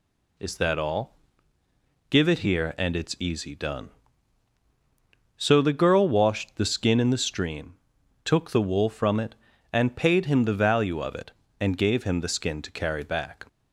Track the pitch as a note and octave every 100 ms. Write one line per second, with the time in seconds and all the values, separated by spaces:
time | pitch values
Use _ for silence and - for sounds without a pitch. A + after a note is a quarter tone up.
0 | _ _ _ _ F#2+ - E2+ D#2+ D2+ E2+
1 | B2 _ _ _ _ _ _ _ _ _
2 | _ C#3+ D#3 E3+ G#2 E2+ D#2+ - F2+ E2+
3 | D#2+ - F2+ D#2 - C#2+ D2+ C2+ G#1 _
4 | _ _ _ _ _ _ _ _ _ _
5 | _ _ _ _ - D3 C#3+ D3 E3+ F#3+
6 | G3 G#2 G#2+ G#2+ - - G#2 - A2+ A#2
7 | B2 B2+ - - E2+ D2+ D#2 - _ _
8 | _ _ - D#3+ D#3+ A#2+ G2 F#2+ A2 -
9 | G#2+ G#2 A2 - _ _ _ A#2 B2 -
10 | E3 F3+ F3+ C3+ A2 G2+ G#2 A2+ G2+ D#2+
11 | C2+ - - _ _ _ G2+ F2+ G2+ B2
12 | G#2 F2+ E2 - E2+ D2+ - - E2 D#2
13 | C#2+ E2 C2+ - - _ _